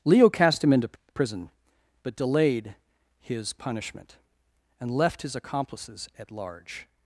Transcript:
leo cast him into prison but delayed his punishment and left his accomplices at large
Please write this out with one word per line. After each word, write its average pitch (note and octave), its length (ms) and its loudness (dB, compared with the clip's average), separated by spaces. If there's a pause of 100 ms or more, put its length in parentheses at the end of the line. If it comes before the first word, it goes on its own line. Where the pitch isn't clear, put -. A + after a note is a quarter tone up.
leo A3 260 8
cast E3 340 2
him D3 100 6
into A#2 160 2 (240)
prison G#2+ 380 -4 (500)
but B2 140 -10
delayed C3 600 -2 (440)
his A2+ 340 -8
punishment - 640 -10 (640)
and A#2+ 100 -8
left D3+ 320 -2
his C3 140 -12
accomplices A#2+ 840 -10
at A2 140 -18
large F2+ 560 -14 (180)